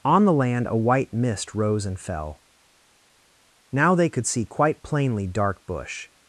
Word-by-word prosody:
On 185 Hz, +9 st, +6 dB
the 185 Hz, -, +6 dB
land 125 Hz, -5 st, +1 dB
a 115 Hz, -, -1 dB
white 125 Hz, +3 st, +2 dB
mist 115 Hz, -3 st, -2 dB
rose 105 Hz, 0 st, -1 dB
and 95 Hz, -1 st, -7 dB
fell. 75 Hz, -7 st, -9 dB, 1.3 s
Now 155 Hz, +7 st, +5 dB
they 175 Hz, -3 st, +3 dB
could 125 Hz, -4 st, -4 dB
see 115 Hz, -4 st, 0 dB
quite 150 Hz, +8 st, 0 dB
plainly 125 Hz, -10 st, -2 dB
dark 100 Hz, 0 st, -2 dB
bush. -, -, -9 dB
120 Hz, 160 wpm, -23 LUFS, 100-140 Hz, 1.3 s, On